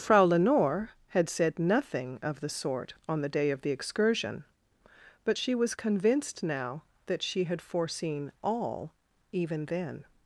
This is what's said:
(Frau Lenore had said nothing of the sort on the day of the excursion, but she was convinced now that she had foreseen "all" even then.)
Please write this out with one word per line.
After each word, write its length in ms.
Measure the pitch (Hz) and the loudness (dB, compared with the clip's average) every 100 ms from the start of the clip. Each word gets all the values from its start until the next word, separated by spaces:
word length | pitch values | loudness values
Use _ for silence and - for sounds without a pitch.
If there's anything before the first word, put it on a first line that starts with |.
(Frau 220 | - 214 | 6 6
Lenore 640 | 185 170 190 285 147 165 220 _ _ | 8 6 6 4 4 0 -6 _ _
had 200 | 190 170 | 0 0
said 300 | - 160 156 | 0 0 2
nothing 580 | 170 233 - 135 127 127 | 2 2 0 -6 -6 -6
of 160 | 151 143 | -6 -6
the 100 | 147 | -8
sort 460 | - 151 127 123 - - | -6 -4 -4 -6 -12 -4
on 140 | 160 | -2
the 80 | 143 | 0
day 220 | 151 143 | 0 0
of 100 | 139 | 0
the 80 | 147 | -2
excursion, 760 | 131 - - 220 226 107 113 - _ _ _ - - - _ | -4 -4 2 2 2 -4 -8 -14 _ _ _ -20 -20 -20 _
but 140 | - 214 | -2 -2
she 180 | - | 0
was 200 | 247 233 | 0 0
convinced 720 | - 226 202 208 269 - - | 0 0 4 4 2 -2 -6
now 400 | 170 139 123 147 _ _ - | -4 -2 -4 -8 _ _ -6
that 160 | 175 | -4
she 220 | - 196 | -2 -2
had 180 | 170 170 | -2 -4
foreseen 680 | - 175 165 - 165 147 143 _ | -2 -2 -2 -4 -4 -4 -6 _
"all" 500 | - 233 147 - 156 _ _ _ _ | -4 -2 -4 -4 -8 _ _ _ _
even 320 | 185 165 160 | -4 -2 -2
then.) 400 | 151 170 165 127 - _ | -2 -4 -4 -8 -14 _